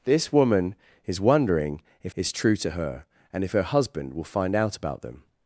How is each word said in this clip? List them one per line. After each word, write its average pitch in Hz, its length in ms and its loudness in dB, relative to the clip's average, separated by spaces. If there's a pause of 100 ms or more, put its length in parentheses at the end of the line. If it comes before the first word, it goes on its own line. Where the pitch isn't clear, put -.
"This 151 280 2
woman 107 440 4 (300)
is 92 160 -4
wondering 92 600 2 (220)
if 90 120 -10
is - 180 -4
true 107 240 2
to 82 140 -4
her 78 340 -8 (280)
and 95 120 -2
if 92 80 -6
her 101 100 2
husband 78 520 -2
will 80 100 -6
find 95 300 -2
out 107 220 0
about 71 260 -8
them." 62 220 -16 (200)